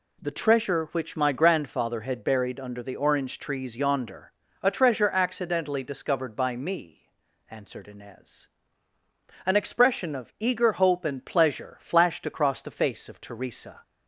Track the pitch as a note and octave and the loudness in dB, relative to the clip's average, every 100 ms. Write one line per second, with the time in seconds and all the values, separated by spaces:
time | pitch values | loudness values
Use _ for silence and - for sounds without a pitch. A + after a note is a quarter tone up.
0 | _ _ C#3+ - - A#3 G#3 E3+ D#3+ E3 | _ _ -4 0 4 4 4 -2 0 -4
1 | D#3 D#3 D3 C3 E3 D#3+ C#3+ C3+ A#2 A2+ | -4 0 0 6 6 6 0 -2 -2 -2
2 | A2+ A#2+ A2 C3+ B2+ B2+ C3 B2 A#2+ A#2 | -4 -2 0 2 0 -4 -6 -6 -6 -2
3 | D3 C#3+ C3 - - C#3 C3 A#2 C#3 C#3 | 2 2 0 -6 -4 -6 -4 -2 0 0
4 | A2+ D#2+ - _ _ _ F#3+ - B3+ G#3+ | -2 -10 -20 _ _ _ -2 4 2 4
5 | G#3 F#3+ F3+ - E3+ E3+ D3 C#3 B2+ C#3 | 2 2 0 -2 -2 -2 -2 -4 -4 -6
6 | - C3+ B2+ A2+ B2+ B2 D3+ F#3 E2+ D2 | 0 -2 -2 -2 -2 -2 -6 -6 -10 _
7 | _ _ _ _ _ A2 G2 A2 G2 G2+ | _ _ _ _ _ -14 -12 -12 -12 -16
8 | G2+ F#2+ - - - _ _ _ _ _ | -16 -18 -16 -16 -16 _ _ _ _ _
9 | _ _ _ - - G3 - - B3 - | _ _ _ -6 0 2 0 4 4 4
10 | E3+ C#3+ A#2 _ A3+ A3 A#3 E3 F#3 F3+ | -4 -6 -8 _ -2 2 2 4 4 4
11 | D#3 C3+ - F#3 D#3+ - F#2+ - - E3+ | -2 -6 -2 4 4 2 -10 -16 2 4
12 | F3 - D3+ - D3 C3 - - D3 A#2 | 4 0 -8 0 0 0 -10 -2 -2 0
13 | - G2+ - A#2 B2+ - G2+ F2+ _ _ | -8 -10 -12 -6 -4 -4 -6 -12 _ _